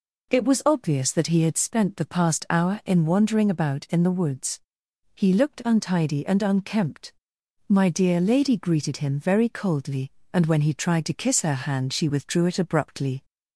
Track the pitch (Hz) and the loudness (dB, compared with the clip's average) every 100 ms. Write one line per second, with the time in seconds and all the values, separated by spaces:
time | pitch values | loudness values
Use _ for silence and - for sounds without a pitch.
0 | _ _ _ 254 233 269 294 302 - 139 | _ _ _ 0 2 0 2 0 0 -2
1 | 135 - 156 165 160 - - 233 190 - | -2 -4 0 0 0 -2 -4 -2 -2 -2
2 | 156 180 170 156 - 170 175 208 - 175 | -6 0 0 -2 -2 0 0 -4 0 0
3 | 160 190 214 220 208 175 151 139 - 170 | 2 2 2 2 0 0 -2 -4 -2 0
4 | 175 180 160 131 - - _ _ _ _ | 0 0 -2 -4 -8 -10 _ _ _ _
5 | _ _ 196 190 294 - 240 220 - 180 | _ _ 2 4 2 -2 0 0 0 0
6 | 156 143 - 196 208 196 196 214 160 - | 0 -2 0 0 2 0 0 -2 -2 -6
7 | - _ _ _ _ _ _ 196 190 156 | -20 _ _ _ _ _ _ 2 4 2
8 | 185 175 185 262 277 220 175 160 147 135 | 2 2 2 2 2 0 2 0 0 -4
9 | 143 143 180 202 233 - 196 147 139 135 | -2 -2 0 2 0 -2 -2 -2 -2 -6
10 | 135 - - - 160 156 147 147 - 170 | -6 -12 -4 0 2 2 2 0 0 0
11 | 156 - 247 254 170 131 139 135 131 - | -2 -4 -2 0 0 -2 -2 -2 -2 -2
12 | 156 143 - 175 175 185 175 160 - - | -2 -2 -2 0 0 0 0 -2 -2 -6
13 | 139 131 _ _ _ | -4 -6 _ _ _